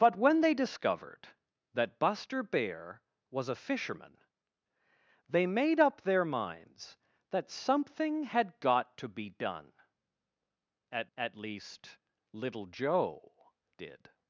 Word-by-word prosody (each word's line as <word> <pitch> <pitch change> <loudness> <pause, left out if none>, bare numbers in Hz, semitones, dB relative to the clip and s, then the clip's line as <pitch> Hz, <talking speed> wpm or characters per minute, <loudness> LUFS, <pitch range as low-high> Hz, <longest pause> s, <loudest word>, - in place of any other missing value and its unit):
But 235 -2 +9
when 280 - +6
they 320 -1 +6
discovered 260 -4 -2 0.5
that - - 0
Buster 260 +6 +1
Bear 220 - -3 0.3
was - - -4
a - - -4
fisherman, 275 -2 -5 1.1
they 175 +1 +4
made 275 - +3
up 290 -3 +6
their 190 -2 +3
minds 155 - -6 0.3
that - - -2
something 305 +3 0
had 235 -7 0
got 125 -1 +2
to 130 - -8
be 105 -1 -9
done. 90 - -7 1.2
At - - -4
at - - -4
least, 105 -2 -11 0.3
Little 110 -2 -7
Joe 90 - -2 0.3
did. - - -16
205 Hz, 120 wpm, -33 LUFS, -, 1.2 s, But